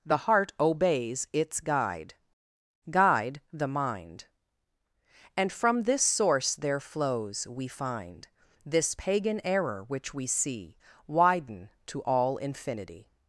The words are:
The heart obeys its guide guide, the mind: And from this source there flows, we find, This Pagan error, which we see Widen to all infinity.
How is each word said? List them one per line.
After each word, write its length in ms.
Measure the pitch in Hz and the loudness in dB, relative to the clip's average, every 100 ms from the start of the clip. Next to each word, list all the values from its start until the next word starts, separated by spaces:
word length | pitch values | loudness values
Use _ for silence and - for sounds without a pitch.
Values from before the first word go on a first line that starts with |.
The 220 | 156 151 | 0 0
heart 260 | - 214 196 - | 4 4 4 2
obeys 680 | 160 156 180 143 117 127 - | 2 4 2 2 0 -6 -2
its 300 | 147 156 - | -2 -2 -4
guide 540 | 156 143 110 85 80 - _ _ _ _ _ _ - | -2 0 0 -4 -10 -20 _ _ _ _ _ _ -2
guide, 500 | 175 190 131 113 143 _ | 4 6 4 0 -10 _
the 140 | 156 139 | -4 -2
mind: 580 | 139 135 101 82 82 - _ _ _ _ _ _ _ _ _ - - | 0 -2 -4 -12 -18 -20 _ _ _ _ _ _ _ _ _ -8 -2
And 140 | 190 | -2
from 320 | - 233 240 | 2 2 2
this 180 | 220 269 | 2 2
source 540 | - - 196 139 - | 2 2 4 2 0
there 240 | - 147 139 | -2 -2 -2
flows, 680 | - 156 143 120 107 101 | -4 -2 0 0 -4 -8
we 220 | - 123 131 | -8 -8 -8
find, 600 | - 131 120 87 85 - _ _ _ | -6 -6 -4 -8 -16 -20 _ _ _
This 300 | 151 160 156 | 0 2 2
Pagan 480 | - - 202 208 214 | -2 -2 0 0 -2
error, 400 | 180 196 151 101 | 0 0 0 -4
which 300 | 104 139 - | -6 -6 -6
we 120 | 139 127 | -6 -4
see 520 | - 147 117 87 _ - - - | -2 -2 -6 -10 _ -20 -20 -2
Widen 640 | 156 175 180 131 98 90 _ - | 4 4 4 -4 -14 -16 _ -10
to 140 | 139 | -6
all 340 | - 127 127 135 | 0 2 2 0
infinity. 720 | 139 135 - 110 92 80 - _ | -6 -6 -8 -8 -10 -16 -20 _